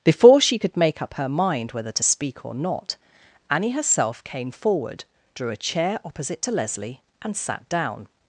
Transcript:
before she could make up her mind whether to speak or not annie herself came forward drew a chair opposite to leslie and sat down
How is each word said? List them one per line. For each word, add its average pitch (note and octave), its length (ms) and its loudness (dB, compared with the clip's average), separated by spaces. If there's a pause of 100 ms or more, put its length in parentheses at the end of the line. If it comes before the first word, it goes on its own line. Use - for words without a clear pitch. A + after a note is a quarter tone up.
before B3 380 10
she - 160 0
could - 180 -4
make E3 260 2
up - 140 -10
her C#3 140 -4
mind C#3+ 440 -2
whether A2+ 200 -8
to - 120 -4
speak - 440 -4
or A#2 80 -10
not C#3+ 420 -6 (540)
annie F#3+ 220 0
herself C#3 520 -2
came B2+ 280 -8
forward - 520 -4 (320)
drew A#2+ 160 -6
a G#2+ 60 -8
chair F3 480 -4
opposite D#3 380 -8
to B3 80 -4
leslie A#2 500 -6 (200)
and G#3+ 160 -8
sat - 320 -8
down B2 380 -4 (220)